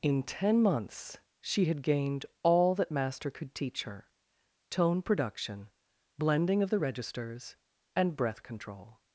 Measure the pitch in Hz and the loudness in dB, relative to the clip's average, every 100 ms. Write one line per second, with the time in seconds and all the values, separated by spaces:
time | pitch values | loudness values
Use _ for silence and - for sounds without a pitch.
0 | 151 139 131 - 196 226 220 135 98 - | 2 0 -2 -2 2 4 4 2 -2 -12
1 | - - _ _ - - 165 151 143 143 | -16 -18 _ _ -4 2 2 2 2 2
2 | 139 139 - _ 170 170 180 185 185 147 | 0 -4 -6 _ 4 6 4 2 0 0
3 | 135 - 147 - 135 - 131 - - 101 | -2 -4 -8 -8 -12 -6 -6 -6 -10 -12
4 | - _ _ _ _ _ _ - 170 175 | -16 _ _ _ _ _ _ 0 2 2
5 | 180 196 117 - - 101 104 _ _ _ | 0 0 0 -6 -10 -10 -12 _ _ _
6 | _ - 151 151 175 202 190 208 139 123 | _ -2 2 2 4 2 2 0 0 -4
7 | - - 117 117 - - _ _ _ - | -8 -8 -8 -10 -14 -20 _ _ _ 0
8 | 185 147 120 107 - 113 - 101 107 113 | 0 2 -2 -2 -12 -10 -10 -12 -14 -20
9 | _ | _